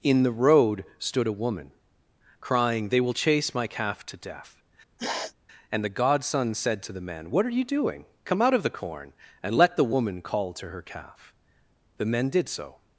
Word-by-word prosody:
In 130 -2 +5
the 125 - +3
road 115 -5 +5
stood 125 -3 -1
a 105 -2 -2
woman, 100 - -5 0.7
crying, 120 -4 0
"They 125 +3 +4
will 125 0 0
chase 150 +2 +2
my 120 -3 -1
calf 105 -2 -5
to - - -10
death!" - - -15 1.1
And 110 -1 -2
the 100 -2 -4
godson 135 -3 +1
said 110 -2 -1
to - - -9
the 95 -1 -10
men, 80 -2 -10
"What 195 - +2
are 245 -1 -3
you 260 - +2
doing? 285 +3 -2 0.2
Come 185 +4 0
out 255 +2 +5
of 250 -6 +3
the - - -2
corn 70 -2 -10 0.3
and 105 - 0
let 175 +1 +7
the - - +5
woman 115 -7 -1
call 95 -2 -3
to - - -10
her - - -10
calf." - - -16 0.6
The - - -2
men 120 +4 0
did 180 +3 +1
so. - - -8
120 Hz, 195 wpm, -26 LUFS, 105-145 Hz, 1.1 s, let